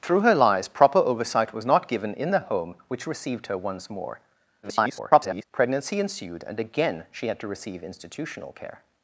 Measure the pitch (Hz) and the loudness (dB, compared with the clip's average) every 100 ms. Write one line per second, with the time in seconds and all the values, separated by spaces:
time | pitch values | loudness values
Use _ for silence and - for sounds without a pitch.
0 | - 185 226 175 117 95 95 - 139 190 | 2 4 4 6 6 4 -2 6 6 8
1 | 156 117 113 120 113 113 113 165 - 113 | 2 0 0 0 0 -4 2 2 2 -4
2 | 107 - 151 196 - 101 85 90 _ 123 | -4 -4 -2 -2 -2 -4 -4 -12 _ -8
3 | - 147 131 117 - 98 98 92 - 101 | -6 -8 -6 -8 -6 -6 -6 -8 -10 -10
4 | - - _ _ _ _ 101 - 110 - | -10 -12 _ _ _ _ -4 0 0 -2
5 | 107 151 - 92 - - 123 135 - 202 | 6 6 6 -8 -8 0 2 0 -2 -2
6 | 196 - 87 85 - 117 110 - 160 82 | -2 -6 -10 -10 -8 -6 -4 -2 -2 -4
7 | - - 117 104 104 98 113 90 85 - | -12 -8 -6 -6 -8 -8 -10 -10 -12 -14
8 | 87 - 156 - 69 - - - _ _ | -14 -12 -10 -10 -14 -14 -16 -16 _ _